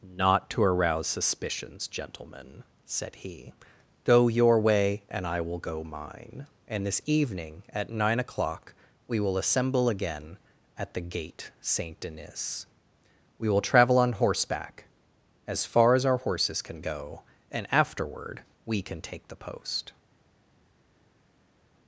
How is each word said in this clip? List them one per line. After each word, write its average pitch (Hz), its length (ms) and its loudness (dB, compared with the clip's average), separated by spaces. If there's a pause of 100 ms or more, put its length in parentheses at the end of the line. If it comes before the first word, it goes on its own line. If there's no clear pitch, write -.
"Not 95 480 2
to 117 120 2
arouse 87 420 2
suspicions, - 800 -6
gentlemen," 67 760 -12 (220)
said - 320 -8
he, 78 360 -14 (500)
"go 123 240 8
your 117 320 6
way 104 480 2
and 90 200 -4
I 85 140 -2
will 85 180 -4
go 80 240 -6
mine, 78 640 -12 (200)
and 101 200 -2
this - 180 -4
evening 95 640 -2
at 104 220 -6
nine 110 280 2
o'clock 85 540 -4 (340)
we 113 120 0
will 98 180 2
assemble 127 520 2
again 85 500 -6 (360)
at 104 200 -8
the 92 60 -4
Gate 87 500 -8 (100)
Saint - 380 -6
Denis. 80 680 -10 (720)
We 113 100 -2
will 101 140 4
travel 127 380 6
on 123 140 4
horseback 95 720 -2 (600)
as - 220 -4
far 117 260 6
as 127 100 4
our 131 140 2
horses - 460 -2
can 80 180 -12
go 78 440 -8 (260)
and 107 200 -6
afterward - 760 -2 (200)
we 110 180 0
can 90 200 -8
take - 260 -12
the - 80 -12
post. - 560 -10 (2000)